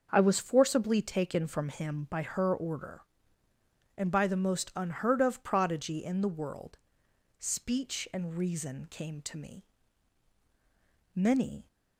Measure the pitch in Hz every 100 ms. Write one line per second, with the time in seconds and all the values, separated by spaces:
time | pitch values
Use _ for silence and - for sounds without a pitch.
0 | _ 202 196 190 - 247 269 269 214 220
1 | - 196 180 175 160 - 147 - 156 147
2 | 147 165 147 - 185 - 165 151 - -
3 | _ _ _ _ _ _ _ _ _ -
4 | 190 190 196 185 190 180 - - 180 160
5 | 220 262 254 233 - 196 185 165 - 156
6 | - 185 196 160 143 95 - - _ _
7 | _ _ _ _ - - - 254 262 -
8 | - 185 175 165 180 165 151 135 151 -
9 | 156 160 - 156 - 190 _ _ _ _
10 | _ _ _ _ _ _ _ _ _ _
11 | _ 180 202 262 175 71 - _ _